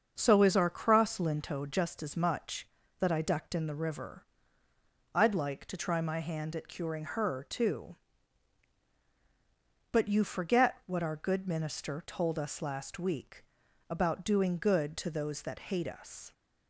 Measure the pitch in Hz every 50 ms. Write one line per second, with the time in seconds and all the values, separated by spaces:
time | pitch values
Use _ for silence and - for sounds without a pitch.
0 | _ _ _ - - - 214 202 202 190 175 202 175 175 - - - - 220 220
1 | 226 - - - 180 160 151 151 - - 165 139 143 143 - 180 175 165 - -
2 | - 143 - 165 170 175 147 - - - - - - _ _ _ _ _ _ _
3 | 190 175 165 156 156 - 170 156 - _ - 165 160 156 147 147 160 160 147 147
4 | 123 87 - - _ _ _ _ _ _ _ _ _ _ _ _ _ _ _ _
5 | _ _ _ 175 214 233 202 180 143 143 139 - - - - 170 - - 170 165
6 | 165 160 156 165 156 165 165 156 151 160 151 160 - - - - 170 160 156 156
7 | 156 - - 226 220 180 135 131 139 _ - - 240 208 147 110 76 - 170 _
8 | _ _ _ _ _ _ _ _ _ _ _ _ _ _ _ _ _ _ _ _
9 | _ _ _ _ _ _ _ _ _ _ _ _ _ _ _ _ _ _ - 226
10 | 220 - 202 214 208 - - - 175 160 240 240 262 - - - _ - 180 175
11 | 170 156 156 147 - 185 190 196 190 185 165 160 160 147 - - - - 139 156
12 | - - - - 175 165 156 160 147 143 - - 160 147 135 135 139 - - -
13 | 170 190 165 127 - _ - - - _ _ _ _ _ _ _ _ _ 170 160
14 | 185 170 156 - 175 - 208 196 190 180 175 165 - 208 196 170 147 147 160 -
15 | - 170 151 156 147 151 147 - - 147 127 - - - 202 180 165 104 - -
16 | - - - - - - _ _ _ _ _ _ _